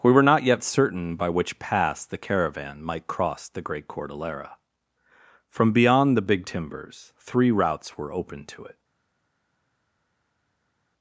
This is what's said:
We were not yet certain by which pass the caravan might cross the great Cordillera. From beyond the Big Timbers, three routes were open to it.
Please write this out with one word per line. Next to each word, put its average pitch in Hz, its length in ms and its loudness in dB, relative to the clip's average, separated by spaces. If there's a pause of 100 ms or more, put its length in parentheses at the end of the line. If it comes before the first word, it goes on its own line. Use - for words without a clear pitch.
We 123 80 6
were 135 120 8
not 143 200 6
yet 123 200 2
certain 87 520 0
by 87 140 -2
which 87 300 -2
pass 85 460 -2
the - 120 -10
caravan 76 640 -4
might 82 240 -8
cross - 420 -4
the - 140 -10
great 73 260 -8
Cordillera. 73 720 -10 (880)
From 113 240 2
beyond 123 460 4
the 104 60 0
Big 95 240 0
Timbers, - 760 -12
three 123 320 2
routes 87 480 0
were 73 140 -10
open 73 340 -8
to - 180 -18
it. - 140 -20 (2250)